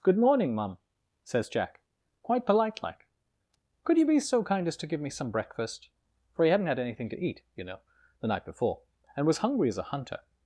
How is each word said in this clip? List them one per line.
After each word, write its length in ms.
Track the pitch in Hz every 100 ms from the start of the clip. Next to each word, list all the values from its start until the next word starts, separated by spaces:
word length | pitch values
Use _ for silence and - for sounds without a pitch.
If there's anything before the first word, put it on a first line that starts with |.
"Good 140 | - 190
morning, 380 | 240 277 160
mum," 240 | 107 104 92 _ _ _ _
says 240 | - 120 107
Jack, 320 | 113 92 - _ _ _ _
quite 220 | - 247
polite 360 | 247 208 220 220
like. 240 | 85 - _ _ _ _ _ _ _ _
"Could 160 | - 339
you 80 | 311
be 120 | 302
so 220 | - 247
kind 260 | 196 196 170
as 80 | -
to 100 | 151
give 120 | 156
me 120 | 147
some 180 | - 131
breakfast." 600 | 107 104 - 113 - - _ _ _ _
For 100 | -
he 60 | 160
hadn't 160 | 196
had 140 | 175 127
anything 280 | 123 117 110
to 100 | -
eat, 240 | 180 - _
you 80 | -
know, 180 | 90 - _ _ _ _
the 80 | 113
night 160 | 98
before 380 | - - 113 - _ _ _
and 120 | - 151
was 120 | 156
hungry 300 | 226 277 135
as 80 | 90
a 60 |
hunter. 380 | - 143 123 - _ _